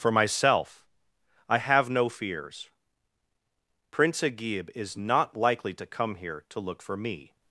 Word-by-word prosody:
For 115 - +3
myself, 110 -2 +4 0.6
I 120 - +4
have 135 +1 +5
no 125 -1 +2
fears, 105 -7 -8 1.2
Prince 160 +2 +3
Agib 110 - -3
is 105 -5 -8
not 110 +2 +1
likely 115 -4 +1
to - - -11
come 115 -3 -4
here 90 -2 -10
to - - -8
look - - -8
for 95 - -7
me." 100 - -8
115 Hz, 145 wpm, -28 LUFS, 100-120 Hz, 1.2 s, have